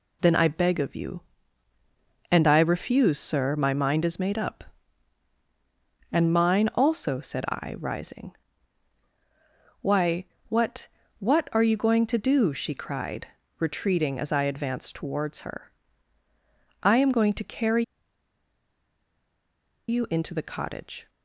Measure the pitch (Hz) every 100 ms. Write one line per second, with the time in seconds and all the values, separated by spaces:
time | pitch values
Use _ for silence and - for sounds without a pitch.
0 | _ _ 170 170 160 - 175 170 139 -
1 | 78 175 _ _ _ _ _ _ _ _
2 | _ _ _ 175 156 151 160 175 - 254
3 | 226 143 - 147 131 147 139 135 139 156
4 | 165 170 190 202 202 - - _ _ _
5 | _ _ _ _ _ _ _ _ _ _
6 | _ 170 170 170 175 190 220 - 285 320
7 | - 131 - 131 - - - - 143 107
8 | - - 175 _ _ _ _ _ _ _
9 | _ _ _ _ _ _ _ _ 185 202
10 | 175 170 - _ - 220 233 - - _
11 | _ _ 196 311 - 226 226 220 220 226
12 | 226 226 254 285 190 139 - 143 - 139
13 | 82 87 - _ _ _ 160 - 202 180
14 | 147 135 147 147 143 139 139 131 - -
15 | 143 143 151 - - - - _ _ _
16 | _ _ _ _ _ _ _ _ 196 240
17 | 277 247 214 208 208 - 220 226 233 _
18 | _ _ _ _ _ _ _ _ _ _
19 | _ _ _ _ _ _ _ _ - 240
20 | 240 165 160 160 - - - - - -
21 | - _